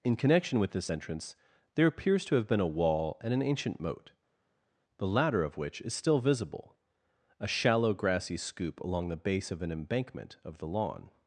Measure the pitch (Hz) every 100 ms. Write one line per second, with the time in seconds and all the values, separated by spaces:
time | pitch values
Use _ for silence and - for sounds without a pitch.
0 | 123 113 135 170 - 120 98 95 - 80
1 | - 82 - - _ _ _ - 160 -
2 | 196 190 - 131 104 107 87 78 82 78
3 | 78 - 113 127 135 143 - - 82 -
4 | - _ _ _ _ _ _ _ _ _
5 | 98 107 214 107 76 78 76 - - -
6 | - 147 123 135 85 - - _ _ _
7 | _ _ _ _ 110 - 123 117 113 101
8 | 98 92 - 87 - - 85 - 92 90
9 | 87 82 98 95 - 87 85 80 76 120
10 | 127 - - - - 78 80 101 104 87
11 | 110 _